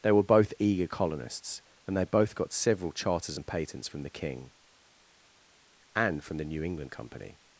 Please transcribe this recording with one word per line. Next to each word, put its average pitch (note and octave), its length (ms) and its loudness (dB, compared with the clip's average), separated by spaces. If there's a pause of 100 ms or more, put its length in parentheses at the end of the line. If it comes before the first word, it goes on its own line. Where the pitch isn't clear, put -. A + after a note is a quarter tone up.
They G#2+ 100 4
were G#2 120 8
both G#2+ 360 6
eager G2 280 2
colonists, D#2 720 -4 (260)
and G2 80 -2
they F#2 100 2
both G#2+ 300 2
got - 160 -4
several F#2 400 0
charters E2+ 460 -2
and - 120 -10
patents - 420 -6
from D2 140 -10
the C#2+ 80 -8
King, C2 420 -8 (1400)
and F#2+ 260 0
from D#2+ 140 -8
the D2+ 80 -4
New D#2 180 -6
England D#2+ 280 -6
Company. G#1+ 500 -16 (180)